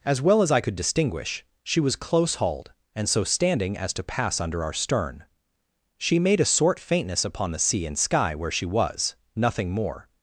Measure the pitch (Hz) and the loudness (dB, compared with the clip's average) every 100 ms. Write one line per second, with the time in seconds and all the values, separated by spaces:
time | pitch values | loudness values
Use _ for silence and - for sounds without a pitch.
0 | 139 135 156 220 175 131 117 92 90 - | 0 2 4 6 6 4 2 -2 -2 0
1 | 147 80 58 - _ _ - 170 135 - | 0 -2 -6 -10 _ _ -2 0 2 -2
2 | - 165 170 - 95 69 - _ _ 107 | 0 2 2 0 -2 -2 -12 _ _ -6
3 | 107 113 92 - 175 151 92 101 92 - | 0 0 0 2 2 2 0 -2 -4 -6
4 | - - 110 - 85 82 78 - - 123 | -6 -2 -2 -2 -2 -2 -4 -4 -2 0
5 | 76 76 - _ _ _ _ _ _ _ | -2 -8 -20 _ _ _ _ _ _ _
6 | - 170 180 202 156 - 156 - - 175 | 0 2 4 2 2 4 2 0 -2 -2
7 | 90 90 101 - 95 80 - 104 80 73 | -2 -4 -4 -4 -4 -2 -2 0 -2 -4
8 | - 160 95 76 82 - 90 107 92 - | 0 2 0 -2 -4 -4 -2 0 0 0
9 | - - _ - 117 - 90 98 98 62 | -6 -6 _ 0 0 0 -2 -2 -4 -6
10 | - _ | -16 _